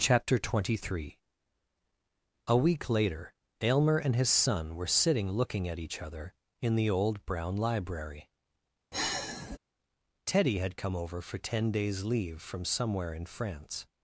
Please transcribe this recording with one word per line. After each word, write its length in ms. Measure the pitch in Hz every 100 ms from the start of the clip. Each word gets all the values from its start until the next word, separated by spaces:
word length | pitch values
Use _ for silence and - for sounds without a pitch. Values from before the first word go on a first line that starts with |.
| -
CHAPTER 300 | 123 - 123
twenty 440 | - 107 98 110
three 360 | - 90 73 - _ _ _ _ _ _ _ _ _ _ _ _ -
A 100 | 120
week 320 | 156 160 -
later 460 | 110 104 80 - _ _ _
Aylmer 380 | 113 135 151 156
and 160 | 143
his 160 | 117 127
son 440 | - - 95 80
were 120 | 82 90
sitting 440 | - 170 131 98
looking 360 | 101 127 101 87
at 100 | 85
each 240 | 80 -
other 320 | 80 78 82 _ _ _
in 160 | 120
the 140 | 110 110
old 340 | 92 107 104 -
brown 280 | 87 85
library. 720 | 98 113 113 87 82 76 76 - _ _ _ _ _ _ - - - - - - - _ _ _ _ _ _
Teddy 340 | - 190 165 98
had 180 | 95 90
come 180 | 98
over 260 | 92 85 87
for 180 | - -
ten 340 | - 113 113
days' 320 | 107 104 98
leave 360 | 101 120 87 80
from 240 | - 90
somewhere 480 | 90 - 120 98 85
in 140 | 82 82
France. 600 | - 113 78 73 - - _